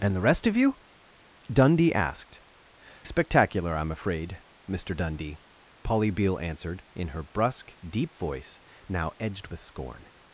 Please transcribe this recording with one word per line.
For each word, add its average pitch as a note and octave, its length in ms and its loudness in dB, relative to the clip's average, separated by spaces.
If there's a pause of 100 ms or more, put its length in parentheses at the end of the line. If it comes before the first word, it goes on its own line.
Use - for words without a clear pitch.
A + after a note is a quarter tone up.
"And G2+ 140 2
the F#2 120 2
rest E3+ 200 2
of G#3+ 100 2
you?" C4+ 200 4 (760)
Dundee D#3 400 6
asked. - 480 -4 (640)
"Spectacular, G2 720 2
I'm D#2 160 -2
afraid, E2+ 460 -4 (280)
Mister F#2+ 280 -4
Dundee," D#2 480 -6 (420)
Polly G#2+ 280 2
Beale F#2 280 0
answered E2 420 -6 (140)
in F2 140 -4
her D#2 140 -6
brusque, - 520 -2 (120)
deep A2 280 -4
voice, C#2 440 -8 (280)
now E2+ 320 -2
edged G#2 280 -6
with E2 120 -12
scorn. - 500 -12 (240)